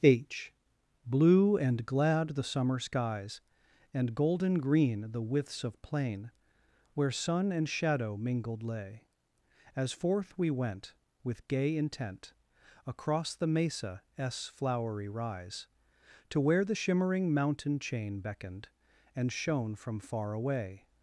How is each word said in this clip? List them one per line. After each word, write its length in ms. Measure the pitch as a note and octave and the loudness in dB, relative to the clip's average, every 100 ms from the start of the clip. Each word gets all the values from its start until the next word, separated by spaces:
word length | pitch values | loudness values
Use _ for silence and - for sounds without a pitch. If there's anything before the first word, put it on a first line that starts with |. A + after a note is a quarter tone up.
H, 480 | D3 B2 C#3 - - _ _ _ _ _ | 10 8 2 -12 -12 _ _ _ _ _
blue 520 | A#2+ C3+ D#3+ F#3 G3+ G#3 | -2 6 8 8 8 4
and 280 | C3 A#2 | 2 0
glad 440 | A2+ C3+ D3+ D#3+ D#3+ | 0 2 4 2 0
the 140 | C#3 | -4
summer 360 | - C#3 B2+ B2+ | -4 0 0 0
skies, 600 | - C3 A#2 G#2+ G2+ - _ _ _ _ _ | -2 -2 -2 -4 -8 -14 _ _ _ _ _
And 220 | - B2 | -2 -2
golden 400 | A2+ D3+ F3 F#3 | 0 0 2 2
green 560 | F3+ C3+ D#3 C#3 G#2 A2 | 2 4 6 6 2 -6
the 100 | A#2 | -6
widths 420 | A2+ C#3+ C#3 - | -2 -2 -2 -6
of 160 | B2 - | -6 -8
plain 480 | - D3 C3 G2 A2+ _ _ _ _ _ _ | -6 -2 -2 -4 -10 _ _ _ _ _ _
Where 160 | - C#3 | -2 -2
sun 400 | - - F3 G3+ | 0 -2 0 0
and 180 | E3+ D3+ | 0 -2
shadow 480 | - E3 D3 A2 G#2 | 0 0 0 -2 -4
mingled 460 | A#2+ B2 A2+ A2 | -2 -2 -2 -6
lay, 400 | A2+ A2+ G2 A2+ _ _ _ _ _ _ - | -6 -6 -8 -14 _ _ _ _ _ _ -10
As 180 | - C3 | -4 -4
forth 420 | - F3 G3+ F#3+ - | -2 0 0 -2 -2
we 100 | E3+ | 0
went, 460 | B2+ A#2+ F#2+ - _ _ _ | 2 -2 -4 -12 _ _ _
with 240 | B2+ A#2 - | -6 -6 -2
gay 300 | C3 C#3+ D#3 | 0 0 0
intent, 560 | D3 - A2 F#2 - _ _ _ - - - | -2 -4 -8 -8 -18 _ _ _ -20 -14 -12
Across 480 | - - D#3 D#3+ | -6 -2 -2 -2
the 120 | - E3 | -4 0
Mesa 540 | D#3+ E3 - G2 F#2 _ - | 2 0 -2 -8 -10 _ -6
s 300 | C3 - - | -6 -6 -12
flowery 600 | - C3+ A#2+ A2+ G#2 G2+ | -4 -2 -2 -2 -4 -6
rise, 600 | A2 A#2 F#2+ F2+ - - _ _ _ - - _ | -6 -6 -8 -10 -14 -16 _ _ _ -20 -20 _
To 100 | D#3 | 2
where 240 | C#3 F3 | 4 4
the 80 | G3+ | 2
shimmering 640 | G#3+ - F3+ F#3 F#3 F#3 | -2 2 2 2 2 2
mountain 460 | D3 C#3+ C#3+ C#3+ C#3+ | 2 2 0 -2 -4
chain 400 | - A#2+ G#2+ G2+ | -4 -6 -4 -6
Beckoned 480 | G#2 G2+ F#2+ F#2+ - _ _ _ _ - | -6 -8 -12 -12 -16 _ _ _ _ -2
and 160 | B2 | -2
shone 420 | - - D3 A2 | -2 -2 -2 -2
from 240 | G#2+ - A2 | -6 -6 -8
far 340 | - A2+ G#2 | -6 -6 -4
away 540 | G#2+ B2+ C3+ F#2+ G2 _ _ | -4 -2 -2 -4 -12 _ _